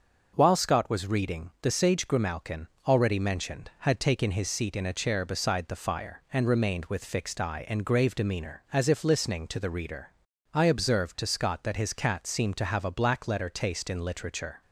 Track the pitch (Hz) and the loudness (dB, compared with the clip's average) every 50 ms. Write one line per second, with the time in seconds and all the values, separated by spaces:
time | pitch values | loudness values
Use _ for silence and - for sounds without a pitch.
0 | _ _ _ _ _ _ _ - 143 170 185 - - - 151 120 - - 117 92 | _ _ _ _ _ _ _ 6 6 6 6 4 4 4 4 2 4 2 -2 -2
1 | 92 98 110 104 95 90 87 80 85 90 _ _ - 123 - - - 180 185 165 | 0 0 0 0 0 0 -4 -6 -8 -12 _ _ -2 0 2 4 4 4 4 2
2 | - - 143 123 107 92 85 85 _ - 85 80 80 - _ _ _ - 135 123 | 0 0 2 2 2 0 -2 -6 _ -8 -8 -8 -8 -14 _ _ _ 4 6 6
3 | 120 110 104 98 98 101 95 90 - - 143 - - - _ _ - 143 127 - | 6 4 2 2 2 0 0 -2 -4 -8 -10 -12 -14 -18 _ _ 0 0 0 2
4 | - 147 131 - 127 107 90 110 98 - - - 117 101 - 101 95 92 90 - | 2 2 2 2 0 0 0 -2 -2 -2 -2 -2 -4 -2 -2 -2 -4 -4 -4 -2
5 | - 123 107 98 92 90 95 - - 110 98 90 87 - 90 - - - 85 - | -2 0 0 0 -2 -2 -4 -2 0 0 0 0 -2 -6 -10 -6 -4 -4 -4 -4
6 | 107 - - - _ _ - 135 123 117 123 117 113 101 92 87 82 - 101 90 | -6 -10 -16 -20 _ _ -2 0 2 4 4 4 2 2 0 -2 -4 -4 -6 -6
7 | - - - 95 - - - - 92 85 78 76 - - 110 107 98 - 117 123 | -6 -4 -4 -4 -4 -4 -6 -4 -4 -4 -4 -8 -6 -4 -4 -2 0 2 2 4
8 | 131 123 - - 104 101 95 87 78 76 76 - _ _ - 139 123 147 151 - | 4 2 2 0 -2 0 -2 -4 -6 -10 -14 -16 _ _ -2 0 4 4 2 2
9 | - 156 156 - - - 95 82 80 - - - 101 92 82 87 82 - 80 69 | 4 2 2 2 2 -2 -4 -4 -6 -6 -6 -4 -4 -2 -4 -4 -6 -6 -8 -10
10 | - - _ _ _ _ _ _ _ _ - 151 165 170 147 113 - 127 120 101 | -12 -16 _ _ _ _ _ _ _ _ 0 4 4 4 4 2 2 2 2 2
11 | 90 85 - - 113 - - - - 98 87 - - 110 98 101 110 98 - - | 2 -2 -4 -6 -4 -4 -2 0 0 -2 -2 -2 -4 -4 -2 -2 -2 -4 -4 -2
12 | - 123 98 - - - - - 120 104 95 - 107 87 107 101 95 92 90 - | -2 -2 -2 -2 -6 -6 -2 0 0 0 0 -2 -2 -2 -2 -2 -2 -4 -2 2
13 | 117 120 127 - - - 107 95 92 87 _ - - 98 85 - - - 95 87 | 2 2 2 0 -2 -2 -2 -2 -2 -6 _ -4 -4 -2 -2 -4 -4 -4 -4 -4
14 | 85 90 87 - - 85 - - - - - - _ _ | -4 -4 -6 -6 -8 -8 -8 -8 -10 -10 -12 -14 _ _